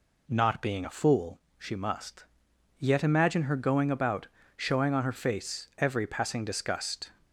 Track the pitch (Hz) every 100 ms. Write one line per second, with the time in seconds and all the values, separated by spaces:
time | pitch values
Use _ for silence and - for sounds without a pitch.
0 | _ _ - 113 113 - 107 98 87 -
1 | 151 123 85 - _ _ - 101 101 92
2 | - - - _ _ _ _ _ 131 139
3 | 156 156 170 170 139 139 131 139 143 131
4 | 127 98 - _ - - - 131 139 135
5 | 127 123 131 101 - - - - 139 123
6 | 107 - 113 120 107 95 - 92 - -
7 | - _ _